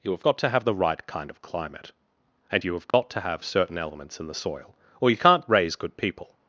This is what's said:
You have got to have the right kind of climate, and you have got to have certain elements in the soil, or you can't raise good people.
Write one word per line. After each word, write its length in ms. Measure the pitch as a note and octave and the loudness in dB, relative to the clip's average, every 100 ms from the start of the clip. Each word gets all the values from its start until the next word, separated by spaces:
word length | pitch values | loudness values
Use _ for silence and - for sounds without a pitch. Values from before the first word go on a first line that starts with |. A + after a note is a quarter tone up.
You 80 | G2+ | -4
have 120 | F2+ | 0
got 180 | D3+ C#3+ | 0 2
to 120 | C3+ | 0
have 140 | B2+ | 2
the 100 | A2 | 0
right 300 | F#2+ F2 D#2+ - | 2 0 0 -6
kind 220 | - D2+ | -10 -10
of 140 | - | -14
climate, 480 | - E2+ D#2 C#2+ - _ _ _ _ _ _ | -10 -8 -8 -12 -20 _ _ _ _ _ _
and 120 | F#2+ | -2
you 120 | F#2 | -2
have 120 | F2 - | -6 2
got 220 | B2 - | 0 2
to 100 | A2 | -6
have 220 | F#2 E2 | -6 -6
certain 360 | - G2 F2 E2+ | -2 0 0 -2
elements 420 | D#2+ D2+ D2 - | -6 -10 -16 -12
in 60 | D#2 | -10
the 80 | |
soil, 420 | D2+ F#2 C#2+ - _ _ _ | -6 -8 -8 -14 _ _ _
or 100 | B2+ | 2
you 80 | A2+ | 6
can't 280 | F3 F3+ - | 6 4 4
raise 280 | G#2+ E2+ | 4 4
good 220 | - F2 - | -2 -10 -4
people. 380 | G2+ - - _ | -4 -4 -18 _